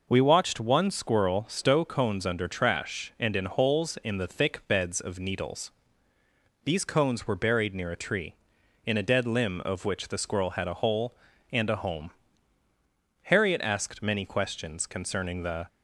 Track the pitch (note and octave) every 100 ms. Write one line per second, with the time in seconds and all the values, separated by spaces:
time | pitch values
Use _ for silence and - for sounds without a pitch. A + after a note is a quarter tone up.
0 | _ B2 C3+ E3+ F3+ - A2+ C#3 G3 -
1 | - A2 F#2+ F#2+ A2+ - C#3 D3 E3+ -
2 | A#2+ G2 F#2 F2 F2 - B2 D#2+ - -
3 | - _ A#2 G2 F#2+ - C3 D3+ E3 -
4 | A#2 G2 F2+ - D3 - - G2+ F2+ F2+
5 | - F2+ F#2+ F#2+ C2 - - _ _ _
6 | _ _ _ _ _ _ - F#3 - D#3+
7 | C#3 A#2 - G2 A2+ A#2 G#2+ F#2+ F2 E2+
8 | - G#2 D#2+ - _ _ _ _ - A2
9 | F#2+ B2+ A#2+ A#2 A#2 A2 - F#2+ G#2 F2+
10 | - G2 - G#2 F#2 - F2+ F2 A2+ G#2+
11 | A#2+ _ _ _ _ B2 A2 G#2+ G2 D#2+
12 | D#2 _ _ _ _ _ _ _ _ _
13 | _ _ - F#3+ G#3 F3 G#2+ G#2 - -
14 | G#2 G#2 F#2+ - F#2+ - D#2+ E2 - F#2
15 | F2+ G2+ F2+ F2+ F2 E2 E2+ _